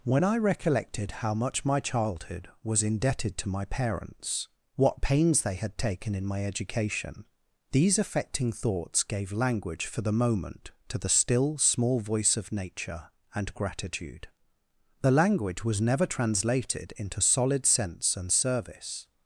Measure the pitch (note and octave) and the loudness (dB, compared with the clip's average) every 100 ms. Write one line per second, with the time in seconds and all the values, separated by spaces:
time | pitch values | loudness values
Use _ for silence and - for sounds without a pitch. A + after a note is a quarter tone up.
0 | A#2+ C3+ F#3 A#3 G#3+ - - B2 - - | 4 4 4 4 2 2 2 2 0 -6
1 | G2+ - A2 A2 B2+ - C#3 C#3 - A#2+ | -6 -2 -2 0 0 0 0 0 0 0
2 | G#2+ F2 - F2 F2+ _ A2 A2 G#2+ A2 | 0 -2 -8 -10 -12 _ -2 0 2 2
3 | C3 - G#2+ - G2+ F#2+ G2+ - B2 F2+ | 0 0 -2 -2 -4 -4 -4 -2 -2 -2
4 | - - - - - _ _ - C3 - | -8 -10 -6 -6 -6 _ _ 2 2 4
5 | - C#3 E3 D#3 G#2+ F#2 G#2+ - A#2 F#2 | 2 4 6 4 0 -4 -6 -2 -2 -2
6 | G#2+ G2 G2 G2 G2+ F#2 G2 A#2+ G#2+ - | -2 -2 -2 -2 -2 -4 -4 -2 -2 -4
7 | D#2 - - _ _ _ _ C3+ F#3 G3 | -8 -12 -18 _ _ _ _ 4 4 4
8 | G3 D3+ - - B2 - A#2 F#2 - - | 0 -2 -2 -2 -2 0 -2 -2 0 -2
9 | - G2+ G2 G2+ B2+ A2+ F#2 D#2+ - - | -2 -4 -4 -2 0 0 -4 -8 -6 -4
10 | G#2 A2 A#2+ G#2+ D#2 - - _ _ G2 | 0 2 2 0 -2 -12 -18 _ _ -4
11 | - - - A#2+ C#3+ D3+ - - A#2+ C3 | 0 2 4 2 2 2 0 2 2 0
12 | G#2 A2 G#2 - G2 G#2 F#2 - - E2 | 0 0 2 0 -2 -6 -6 -8 -8 -10
13 | - _ _ G#2 G2 - G2 - F#2 - | -12 _ _ -6 -6 -4 -6 -4 -8 -8
14 | D#2+ A#1+ - _ _ _ _ _ _ _ | -10 -12 -18 _ _ _ _ _ _ _
15 | - C3+ F#3+ G3 G2 F#2 A2+ G2+ A#2 C#3 | 4 6 6 2 0 -2 -2 2 2 2
16 | F3+ - A2+ G#2+ A2+ C3 - - E2 - | 0 0 0 0 0 0 -2 -6 -8 -10
17 | G2+ - - - B2+ C#3 - - G2 D#2 | -8 0 2 4 2 2 2 2 0 -2
18 | - G2+ F2+ - C3 B2+ G2+ - - - | -2 -2 0 2 2 -2 -4 -14 -12 -12
19 | - _ | -14 _